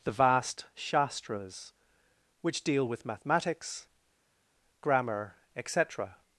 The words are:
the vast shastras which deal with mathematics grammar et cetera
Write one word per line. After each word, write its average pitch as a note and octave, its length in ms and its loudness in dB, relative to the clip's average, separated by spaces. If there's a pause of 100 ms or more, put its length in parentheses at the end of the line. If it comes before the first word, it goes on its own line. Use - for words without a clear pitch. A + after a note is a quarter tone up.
the - 80 -2
vast B2+ 640 4
shastras A2+ 960 -2 (680)
which E3+ 220 -4
deal C#3 240 2
with A#2 180 -6
mathematics D3+ 800 -2 (960)
grammar A#2 540 0 (200)
et B2 120 -10
cetera G#2+ 480 -2 (220)